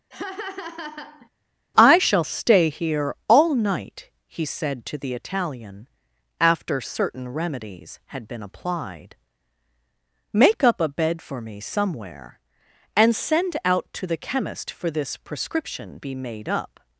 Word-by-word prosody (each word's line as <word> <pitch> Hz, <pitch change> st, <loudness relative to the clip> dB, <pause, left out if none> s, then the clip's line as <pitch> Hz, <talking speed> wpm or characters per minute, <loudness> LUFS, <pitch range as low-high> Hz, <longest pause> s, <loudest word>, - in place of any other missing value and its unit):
"I 340 Hz, -, +11 dB
shall 200 Hz, -, +3 dB
stay 180 Hz, -3 st, +4 dB
here 150 Hz, -2 st, -2 dB
all 295 Hz, +7 st, +7 dB
night," 235 Hz, -, -3 dB, 0.2 s
he 160 Hz, -, -5 dB
said 140 Hz, -6 st, -5 dB
to 150 Hz, -, -6 dB
the 130 Hz, -2 st, -5 dB
Italian, 125 Hz, -, -6 dB, 0.5 s
after 165 Hz, -4 st, +3 dB
certain 125 Hz, 0 st, -4 dB
remedies 125 Hz, -, -7 dB
had 130 Hz, -6 st, -10 dB
been 120 Hz, -2 st, -8 dB
applied. 100 Hz, -, -7 dB, 1.1 s
"Make 275 Hz, -, +5 dB
up 235 Hz, -6 st, +5 dB
a 160 Hz, -, +2 dB
bed 165 Hz, +3 st, -2 dB
for 135 Hz, -6 st, -9 dB
me 110 Hz, -2 st, -11 dB
somewhere 105 Hz, -, -5 dB, 0.6 s
and 225 Hz, +2 st, +6 dB
send 345 Hz, +3 st, 0 dB
out 180 Hz, 0 st, +1 dB
to 185 Hz, -, -5 dB
the 165 Hz, -2 st, -2 dB
chemist 265 Hz, 0 st, -4 dB
for 170 Hz, -2 st, -4 dB
this 150 Hz, -3 st, -4 dB
prescription 310 Hz, -, -6 dB
be 135 Hz, -2 st, -8 dB
made 120 Hz, -5 st, -8 dB
up." -, -, -4 dB
155 Hz, 125 wpm, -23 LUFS, 125-195 Hz, 1.1 s, I